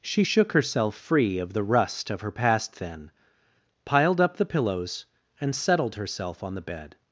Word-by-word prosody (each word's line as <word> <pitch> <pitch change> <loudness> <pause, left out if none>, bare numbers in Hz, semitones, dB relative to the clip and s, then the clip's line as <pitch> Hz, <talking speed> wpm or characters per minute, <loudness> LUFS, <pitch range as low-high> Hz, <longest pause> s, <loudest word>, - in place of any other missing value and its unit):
She 210 +1 +1
shook 210 +2 +3
herself 115 -8 +2
free 115 - +1
of 90 0 -6
the 105 - -1
rust 120 +4 +1
of - - -6
her 105 - -5
past 110 -1 0
then, 80 -4 -11 0.7
piled 160 +6 +4
up 180 0 +3
the 205 +1 +1
pillows 95 - -3 0.3
and 140 -2 -2
settled 135 - +1
herself 95 -3 -7
on 95 0 -7
the 95 - -8
bed. 80 -3 -11
110 Hz, 175 wpm, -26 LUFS, 95-150 Hz, 0.7 s, piled